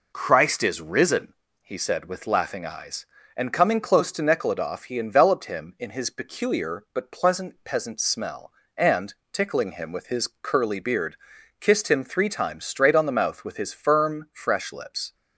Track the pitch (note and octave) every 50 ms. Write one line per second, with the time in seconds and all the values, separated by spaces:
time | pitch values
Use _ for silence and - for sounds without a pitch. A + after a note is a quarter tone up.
0 | _ _ _ - - - C#3 B2+ D3+ D3+ - - A#2+ G2 E2 E2+ E2 D#2 F2 B2+
1 | F3 F3 C3+ F2+ - - _ _ _ _ _ _ _ _ G#2 F2+ - - F2+ D#2+
2 | D#2 D#2+ F#2 - - A2 G#2 F#2 E2+ - - F#2+ E2+ D#2 D#2+ D#2 D#2 D2 - -
3 | - _ _ - _ _ _ - B2 B2+ - - F3 G3+ A3+ A3+ A3 - G3 E3
4 | C#3 - - - D#3 D3 D#3+ D#3+ - A#2 G2 F#2 E2+ D2+ E2+ - - - B2+ A#2+
5 | A2 A2 G2+ C3+ D#3+ F#3+ F#3 - - - F#2 D#2+ D#2 E2+ _ _ B2 G#2+ F#2+ C3
6 | B2 - _ - A#2+ _ - - A#3+ B3+ G#3 A2+ D#2+ D#2+ E2+ G2+ _ _ _ -
7 | - _ - - - F3+ F3+ F3+ F#3 F3+ _ _ _ - C#3 A#2+ - A#2 A2 -
8 | - - - A2+ G#2+ E2+ D2 - F2 - _ _ _ _ _ - E3+ E3+ A2+ F2+
9 | G2 G#2 - _ _ _ - - G3+ G3+ - C3+ A2+ F#2 F2 F2+ E2 D#2+ F2 F#2
10 | - - B2 A#2+ A2 - _ _ - - - C3+ A#2+ G#2+ G2+ G2 - B2 B2 G2+
11 | E2 D#2 - _ - - - - - _ _ _ - - G#3 G3+ - - D#3 C3+
12 | B2+ - - F3+ G3+ G#3+ - - G#2 D#2+ D#2 D#2+ - - - - C3+ C#3 - D#3
13 | D#3 D3 B2+ A2+ F#2+ D#2+ - - - G2+ - - G2+ - - _ - D3 D3+ D3+
14 | D3+ D#3 D#3 D3+ D3+ _ _ - - - G#2 F#2+ - - - C2+ - - _ -
15 | - - _ _ _ _ _